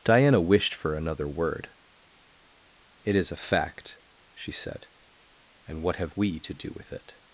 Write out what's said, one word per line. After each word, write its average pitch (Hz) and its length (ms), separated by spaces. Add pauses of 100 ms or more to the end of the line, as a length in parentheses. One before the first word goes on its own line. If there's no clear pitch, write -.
Diana 123 380
wished 98 320
for 78 220
another 78 320
word. 76 420 (1300)
"It 101 120
is 90 160
a 82 40
fact," - 640 (340)
she - 180
said; - 360 (800)
"and 80 160
what 87 140
have 85 180
we 98 240
to - 140
do - 220
with - 160
it?" - 240 (180)